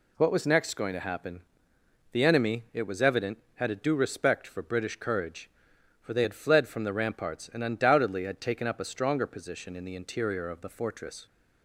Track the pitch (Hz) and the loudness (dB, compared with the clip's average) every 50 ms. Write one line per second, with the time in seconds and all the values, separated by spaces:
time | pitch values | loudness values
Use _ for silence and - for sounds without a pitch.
0 | _ _ _ - 160 170 175 175 - 147 151 160 - - - - 110 95 92 87 | _ _ _ 2 2 2 2 0 2 4 2 2 2 0 -6 -4 -4 -4 -4 -4
1 | - 95 87 85 - 95 87 90 - _ _ _ _ _ _ _ _ _ _ _ | -6 -6 -6 -6 -8 -12 -12 -12 -16 _ _ _ _ _ _ _ _ _ _ _
2 | _ _ - 120 131 160 165 143 113 107 110 117 113 _ - 120 110 98 98 95 | _ _ 0 4 4 6 6 4 4 2 -2 -4 -8 _ -6 -6 -6 -4 0 2
3 | 127 139 127 117 98 98 110 - _ _ _ - 123 117 107 98 - 151 156 139 | 2 4 4 2 -2 -2 -6 -8 _ _ _ -4 -4 -2 -2 -2 0 0 2 2
4 | 135 - - - - 135 113 - - - - 98 80 _ 120 117 110 104 - _ | 0 0 0 0 2 2 2 2 -4 -12 -12 -12 -6 _ -2 -2 -2 -2 -8 _
5 | - 123 113 101 85 80 82 - - _ _ _ _ _ _ _ _ _ _ _ | -4 -2 -2 -2 -2 -6 -10 -16 -20 _ _ _ _ _ _ _ _ _ _ _
6 | _ - 117 120 120 107 - - - 143 156 151 127 - - 113 110 104 98 110 | _ -4 0 0 0 0 -2 -6 4 6 6 6 6 2 -6 -4 -2 -2 0 0
7 | 113 110 104 - 98 85 78 - - - - 117 117 117 117 - 123 123 143 151 | 0 -2 -2 -4 -6 -6 -6 -8 -14 -12 -6 -4 -2 -2 0 4 6 6 8 8
8 | 127 101 95 92 90 98 92 _ - 123 117 - 120 120 113 - 95 - - - | 6 2 0 -4 -4 -4 -6 _ -2 -4 -2 -2 -2 -4 -4 -4 -6 -8 -4 -2
9 | 127 135 147 135 113 - - 101 - 92 85 - - 95 90 90 92 92 92 92 | 0 0 0 0 -2 -4 -6 -14 -12 -10 -12 -12 -10 -10 -10 -10 -8 -8 -10 -10
10 | 90 - - 123 117 107 98 92 85 87 85 80 - 95 - - 120 110 - - | -10 -8 -4 -2 -2 -2 -2 -2 -4 -6 -8 -8 -12 -14 -8 -6 -6 -6 -6 -8
11 | - 76 - - - _ _ _ _ _ _ _ | -12 -12 -12 -14 -20 _ _ _ _ _ _ _